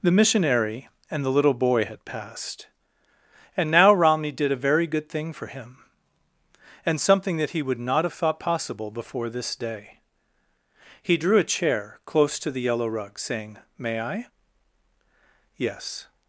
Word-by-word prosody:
The 175 Hz, -, +4 dB
missionary 145 Hz, -, +3 dB, 0.2 s
and 150 Hz, -2 st, -3 dB
the 130 Hz, -, -1 dB
little 145 Hz, +1 st, +4 dB
boy 125 Hz, -3 st, +2 dB
had -, -, -14 dB
passed. -, -, -9 dB, 0.9 s
And 155 Hz, -, 0 dB
now 180 Hz, +5 st, +10 dB
Romney 155 Hz, -5 st, +3 dB
did 145 Hz, 0 st, -1 dB
a -, -, 0 dB
very 145 Hz, +6 st, +2 dB
good 155 Hz, -1 st, -4 dB
thing 155 Hz, 0 st, -5 dB
for -, -, -11 dB
him, 130 Hz, -1 st, -14 dB, 1.1 s
and 160 Hz, -3 st, +1 dB
something 195 Hz, -2 st, +4 dB
that 155 Hz, -2 st, -1 dB
he 160 Hz, -, -2 dB
would 130 Hz, -3 st, -3 dB
not 130 Hz, +7 st, +1 dB
have 175 Hz, -, -3 dB
thought 160 Hz, -2 st, -1 dB
possible 160 Hz, -11 st, -3 dB
before 120 Hz, +2 st, -6 dB
this 120 Hz, +1 st, -4 dB
day. 110 Hz, -2 st, -9 dB, 1.0 s
He 175 Hz, -, +3 dB
drew 185 Hz, +7 st, +4 dB
a 190 Hz, -, +4 dB
chair 105 Hz, -, -1 dB
close 150 Hz, -1 st, +2 dB
to 155 Hz, -, -4 dB
the 130 Hz, -2 st, -6 dB
yellow 120 Hz, -1 st, 0 dB
rug, 105 Hz, -2 st, -7 dB
saying: 110 Hz, -6 st, -5 dB, 0.2 s
"May 115 Hz, -3 st, -4 dB
I?" 205 Hz, -, -5 dB, 1.3 s
"Yes." -, -, -6 dB
145 Hz, 160 wpm, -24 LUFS, 120-165 Hz, 1.3 s, now